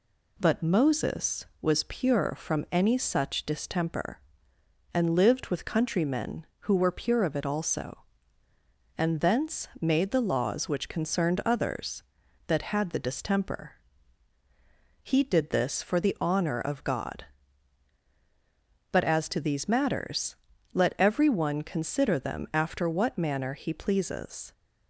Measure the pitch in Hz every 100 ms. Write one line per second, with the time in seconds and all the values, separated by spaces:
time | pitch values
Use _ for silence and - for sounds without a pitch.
0 | _ _ _ _ 180 - 165 190 294 302
1 | - - - - - _ 156 151 - -
2 | 254 233 - - - 151 - 175 202 254
3 | - 165 139 - - 151 - 180 170 -
4 | - - - _ _ _ _ _ _ 170
5 | 170 170 208 262 - - - 220 240 190
6 | 151 127 - 160 - _ - 190 180 180
7 | - 240 175 147 139 151 160 - - -
8 | _ _ _ _ _ _ _ _ _ -
9 | 165 160 170 233 311 - - - 165 156
10 | 196 262 220 131 117 101 - 143 - -
11 | 156 - 170 180 - 233 110 - - -
12 | _ _ _ _ - 156 - 208 190 131
13 | 131 - - 196 190 - - - _ _
14 | _ _ _ _ _ _ _ _ _ _
15 | - 262 277 170 151 120 127 - - 175
16 | 190 - 170 190 165 120 - 139 - 123
17 | - - - _ _ _ _ _ _ _
18 | _ _ _ _ _ _ _ _ _ 185
19 | 160 160 - 175 151 143 - 240 285 117
20 | - - - - _ _ _ 180 180 -
21 | 196 220 302 202 151 147 151 165 160 -
22 | 262 151 - 78 76 156 156 - 170 165
23 | 233 - 160 135 131 143 - - - 196
24 | 175 58 57 - - _ _ _